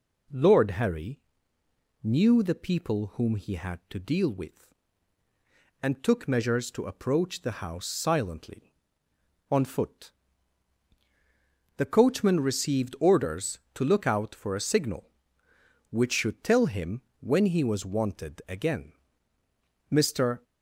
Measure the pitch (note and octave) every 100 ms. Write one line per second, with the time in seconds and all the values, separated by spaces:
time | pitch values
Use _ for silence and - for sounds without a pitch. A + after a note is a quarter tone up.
0 | _ _ _ C3+ D#3+ G3 G#2 F2+ G#2+ D#2+
1 | F2 C#3+ _ _ _ _ _ _ _ _
2 | A2 B2+ A3 A#3+ F3+ D#3 - F3 - G#2+
3 | G#2 - A#2 G#2+ G2+ F2+ F2+ F2 _ G2
4 | F2+ E3 F3+ F#2+ D#2 _ _ _ _ _
5 | _ _ _ _ _ _ _ _ C3+ C3+
6 | - A#3+ - B2 A#2 A#2+ B2 - - -
7 | B2+ D3 F3+ - B2 - F2+ F2 - -
8 | D#3 D#3+ G2 D#2+ - - _ _ _ _
9 | _ _ _ _ _ C#3 C3 - - _
10 | - _ _ _ _ _ _ _ _ _
11 | _ _ _ _ _ _ _ - C#3+ -
12 | B3 B3 G3+ F3+ C3+ B2+ - C3+ B2 -
13 | E3+ F#3 E2 D#2 - - _ - C3 G3+
14 | C3+ G#2+ G#2+ - G#2+ F#2+ - A3 C3 E2
15 | _ _ _ _ _ _ _ _ _ A2
16 | B2 - A2+ - - A#3+ G#3+ F#2+ E2 A#2
17 | _ _ G2+ D#3+ G#3 E3+ B2+ G#2 F#2+ G#2
18 | G#2+ - D#2 D#2 - F#2+ D#3 A#2+ D2+ _
19 | _ _ _ _ _ _ _ _ _ C#3+
20 | D3 - B2 B2 _ _